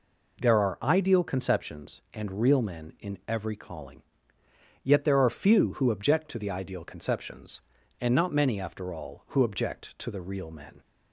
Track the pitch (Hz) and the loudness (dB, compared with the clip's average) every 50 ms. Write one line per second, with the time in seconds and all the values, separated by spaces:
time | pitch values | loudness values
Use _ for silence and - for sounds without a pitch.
0 | _ _ _ _ _ _ _ - - 120 113 107 101 98 87 _ - 123 160 196 | _ _ _ _ _ _ _ 0 4 4 6 6 4 2 0 _ 0 2 2 2
1 | 180 190 190 180 175 - - 131 - - 113 101 - - 80 73 73 - - - | 4 4 4 4 4 0 -2 -2 2 2 0 0 0 -8 -10 -10 -10 -12 -14 -16
2 | _ _ - 110 107 98 95 101 117 131 143 135 117 98 87 82 78 78 - _ | _ _ -8 -6 -4 -4 -2 2 4 4 4 4 2 -2 -6 -8 -12 -14 -14 _
3 | - 101 98 - _ - 113 110 101 110 107 - - - 90 80 71 67 69 - | -8 -8 -8 -8 _ -4 -4 -2 -2 -6 -6 -6 -10 -12 -10 -10 -10 -12 -14 -20
4 | _ _ _ _ _ _ _ _ _ _ _ _ _ _ _ _ _ 127 143 143 | _ _ _ _ _ _ _ _ _ _ _ _ _ _ _ _ _ 4 4 4
5 | - 151 139 139 131 117 - - - 196 226 220 131 95 85 - 131 123 107 95 | 4 2 4 4 4 2 2 2 4 4 6 6 4 2 0 0 0 0 0 0
6 | - 143 151 156 - - - 110 104 101 92 95 95 87 92 87 - - - 85 | 0 0 0 0 -2 -8 -8 -6 -4 -4 -4 -6 -6 -6 -8 -10 -10 -10 -8 -6
7 | - - 120 - - - - - - - - - _ _ _ _ _ _ _ _ | -2 -2 -2 -2 -4 -14 -14 -14 -10 -10 -10 -12 _ _ _ _ _ _ _ _
8 | 123 120 123 147 180 180 - 147 147 135 110 98 95 85 - - 92 90 85 80 | 0 2 2 2 2 2 0 0 2 2 0 -2 -4 -6 -6 -8 -8 -6 -6 -6
9 | 76 69 73 - _ _ - 139 123 113 101 - 123 90 - _ - - - - | -8 -10 -12 -14 _ _ 2 2 2 2 2 -2 -4 -4 -4 _ -14 -20 -12 -8
10 | - 120 101 95 87 92 98 98 87 80 80 76 71 - 69 71 _ _ _ _ | -8 -6 -6 -6 -6 -6 -6 -6 -6 -8 -12 -14 -14 -16 -18 -20 _ _ _ _
11 | _ _ | _ _